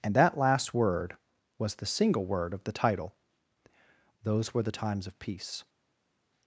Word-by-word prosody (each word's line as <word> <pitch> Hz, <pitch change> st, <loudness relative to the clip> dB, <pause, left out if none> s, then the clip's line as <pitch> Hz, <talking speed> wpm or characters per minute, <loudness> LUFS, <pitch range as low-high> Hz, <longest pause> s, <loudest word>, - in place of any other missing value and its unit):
And 105 Hz, -1 st, -1 dB
that 175 Hz, -2 st, +7 dB
last 135 Hz, -1 st, +3 dB
word 110 Hz, -7 st, +1 dB, 0.4 s
was 105 Hz, -2 st, -3 dB
the -, -, -10 dB
single 200 Hz, -, +3 dB
word 90 Hz, -2 st, -2 dB
of 100 Hz, 0 st, -8 dB
the -, -, -4 dB
title. -, -, 0 dB, 1.1 s
Those 110 Hz, +2 st, 0 dB
were 120 Hz, -2 st, +2 dB
the 110 Hz, -, -3 dB
times 100 Hz, -2 st, -4 dB
of 95 Hz, -, -13 dB
peace. -, -, -8 dB
105 Hz, 160 wpm, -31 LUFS, 100-120 Hz, 1.1 s, that